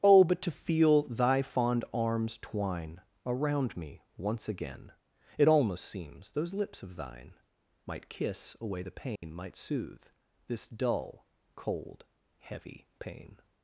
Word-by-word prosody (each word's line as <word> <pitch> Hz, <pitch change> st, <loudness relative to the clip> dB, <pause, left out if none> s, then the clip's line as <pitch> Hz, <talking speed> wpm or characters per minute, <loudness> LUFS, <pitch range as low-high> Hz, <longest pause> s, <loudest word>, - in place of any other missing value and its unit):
Oh, 195 Hz, -1 st, +12 dB
but 180 Hz, 0 st, +1 dB
to 180 Hz, -1 st, 0 dB
feel 155 Hz, -2 st, +5 dB
thy 130 Hz, +1 st, +3 dB
fond 120 Hz, -2 st, +1 dB
arms 115 Hz, -1 st, 0 dB
twine 90 Hz, -5 st, -4 dB, 0.2 s
Around 135 Hz, -2 st, 0 dB
me, 80 Hz, -4 st, -9 dB, 0.2 s
once 110 Hz, +3 st, -3 dB
again! 105 Hz, -, -7 dB, 0.4 s
It 145 Hz, -, +7 dB
almost 130 Hz, -, +5 dB
seems 90 Hz, 0 st, -9 dB
those 170 Hz, +6 st, -2 dB
lips 205 Hz, 0 st, -3 dB
of 90 Hz, -1 st, -12 dB
thine 65 Hz, -7 st, -11 dB, 0.5 s
Might -, -, -8 dB
kiss -, -, -4 dB
away 100 Hz, -5 st, -4 dB
the 95 Hz, 0 st, -7 dB
pain 100 Hz, -, -8 dB
might 90 Hz, +2 st, -9 dB
soothe -, -, -4 dB, 0.4 s
This 120 Hz, -3 st, -4 dB
dull, 120 Hz, +1 st, -2 dB, 0.3 s
cold, -, -, -6 dB, 0.3 s
heavy -, -, -13 dB
pain. -, -, -12 dB
115 Hz, 135 wpm, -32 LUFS, 95-145 Hz, 0.5 s, Oh